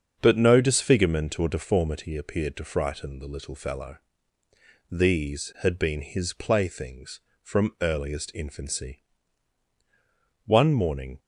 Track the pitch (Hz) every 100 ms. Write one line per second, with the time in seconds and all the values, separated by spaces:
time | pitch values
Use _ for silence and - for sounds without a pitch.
0 | _ _ 117 110 117 123 127 - - 123
1 | 90 80 76 - 82 82 - 98 80 76
2 | - 78 - 82 73 - 78 87 71 69
3 | 71 67 71 71 - 69 71 67 65 69
4 | _ _ _ _ _ _ _ _ _ 87
5 | 90 85 73 71 - - 95 87 80 76
6 | 73 98 90 - - 110 90 - 64 65
7 | 78 - _ _ - 104 107 _ 85 78
8 | 71 73 - - 76 - 71 - 67 71
9 | _ _ _ _ _ _ _ _ _ _
10 | _ _ _ _ - 107 156 139 85 69
11 | 65 65